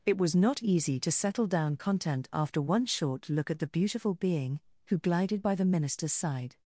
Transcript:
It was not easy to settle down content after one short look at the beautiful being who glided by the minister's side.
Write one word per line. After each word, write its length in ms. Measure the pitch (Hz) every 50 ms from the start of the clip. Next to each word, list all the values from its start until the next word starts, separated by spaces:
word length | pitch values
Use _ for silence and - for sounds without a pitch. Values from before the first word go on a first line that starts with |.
| _
It 140 | 208 196
was 180 | 190 180 165 156
not 280 | 180 185 233 277 - 233
easy 360 | 208 180 165 - - 135 131
to 120 | - 170
settle 340 | - - - 202 196 - 233
down 320 | 185 190 165 156 151 147
content 540 | - - 202 196 185 - 165 139 131 127 -
after 300 | - 156 151 147 - 160
one 240 | 143 143 185 226 254
short 420 | 233 - - 165 139 131 131 -
look 220 | - 151 151 147 -
at 100 | 160 156
the 80 | 156
beautiful 460 | 143 - 165 185 208 - 226 - 214 180
being 480 | - - 185 175 151 131 127 139 151 _ - - _ _
who 120 | - -
glided 460 | 165 - 180 175 175 190 190 214 202
by 140 | 202 208 196
the 100 | 185 190
minister's 460 | 185 185 165 147 135 - - 165 156
side. 440 | - - - 160 135 127 123 127 - _ _ _ _